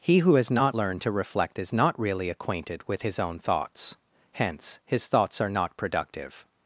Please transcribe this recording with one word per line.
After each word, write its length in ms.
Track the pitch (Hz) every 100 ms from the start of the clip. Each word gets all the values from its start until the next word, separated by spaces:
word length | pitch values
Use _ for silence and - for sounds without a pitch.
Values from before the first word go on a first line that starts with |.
He 160 | - 180
who 160 | 175
has 160 | 143 120
not 240 | 120 139
learned 300 | 113 101 92
to 100 | 117
reflect 480 | 101 92 104 85 -
is 140 | 92
not 260 | 117 156 -
really 300 | 107 95 90
acquainted 580 | 85 - 90 80 82 -
with 140 | 98
his 180 | 110 92
own 200 | 90 85
thoughts; 580 | - 85 - - - - _ _ _
hence, 460 | - 107 - - -
his 220 | _ 123 -
thoughts 340 | 120 98 -
are 80 | 104
not 260 | 98 87
productive. 720 | - 98 87 73 80 67 - _ _